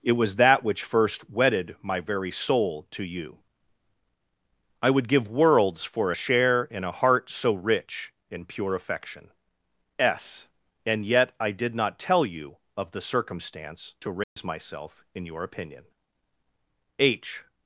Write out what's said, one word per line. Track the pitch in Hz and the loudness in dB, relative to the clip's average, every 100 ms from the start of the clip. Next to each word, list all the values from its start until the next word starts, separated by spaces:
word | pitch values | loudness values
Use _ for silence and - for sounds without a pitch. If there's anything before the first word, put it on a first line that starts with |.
It | 120 | 2
was | 120 107 98 | 2 2 6
that | 123 135 | 6 6
which | 113 98 | 4 -4
first | - 117 107 - - | 0 2 2 -2 -8
wedded | 101 131 101 85 - | 2 2 2 -4 -10
my | 98 92 | -6 -4
very | 85 101 92 | -2 -4 -4
soul | - - 127 98 76 - | -6 0 2 2 -4 -12
to | - | -10
you. | 92 87 73 - _ _ _ _ _ _ _ _ _ _ _ _ _ _ | -8 -8 -10 -16 _ _ _ _ _ _ _ _ _ _ _ _ _ _
I | 127 | 2
would | 135 117 | 2 4
give | 139 104 | 0 2
worlds | 120 160 135 98 82 | 4 6 6 4 0
for | - 117 95 | -8 -2 -2
a | |
share | 85 - 123 127 123 | -2 0 2 4 2
in | 123 107 | -2 -6
a | 92 | -8
heart | - 127 123 - | 0 2 2 0
so | - 123 | -2 0
rich | 98 95 104 - - - _ _ | 0 0 0 -2 -12 -12 _ _
in | 107 | -14
pure | 87 - 98 | -12 -6 -4
affection! | 92 - 85 - - - _ _ _ _ _ _ - | -4 -4 -8 -8 -18 -20 _ _ _ _ _ _ 0
S. | 123 78 - - - _ _ _ | 2 2 -8 -14 -18 _ _ _
And | 113 110 | -2 -2
yet | 104 120 127 _ | 2 2 2 _
I | 107 | -4
did | 98 120 | -2 -4
not | 117 104 - | -2 -2 -4
tell | - 185 | 0 2
you | 123 82 73 - _ - | 2 -4 -14 -18 _ -8
of | 92 | -8
the | 101 | -8
circumstance | - 127 - 87 - 80 76 82 - _ | -2 -4 -4 -10 -10 -12 -14 -14 -16 _
to | 110 | -10
raise | 90 104 - | -6 -8 -8
myself | 92 80 - 73 76 _ _ | -10 -8 -8 -10 -14 _ _
in | 95 | -12
your | 85 80 | -10 -8
opinion. | 92 - 80 65 _ _ _ _ _ _ _ _ _ _ _ - | -8 -8 -12 -14 _ _ _ _ _ _ _ _ _ _ _ 2
H. | 135 104 - - - _ | 2 2 -8 -14 -18 _